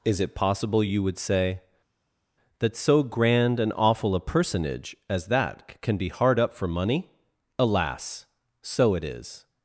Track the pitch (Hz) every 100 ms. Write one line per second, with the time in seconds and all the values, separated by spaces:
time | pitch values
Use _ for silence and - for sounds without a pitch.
0 | 120 95 92 - 98 101 110 110 107 101
1 | 95 90 - 98 92 92 _ _ _ _
2 | _ _ _ _ _ _ 113 - - 151
3 | 131 117 117 120 120 120 110 - 110 113
4 | 110 92 - 160 175 95 76 64 - -
5 | - 95 92 123 85 - - - - 101
6 | 90 - 127 113 120 - 90 85 98 147
7 | - _ _ _ _ - 123 98 78 64
8 | - - - _ _ _ - - 120 90
9 | 76 60 58 - _ _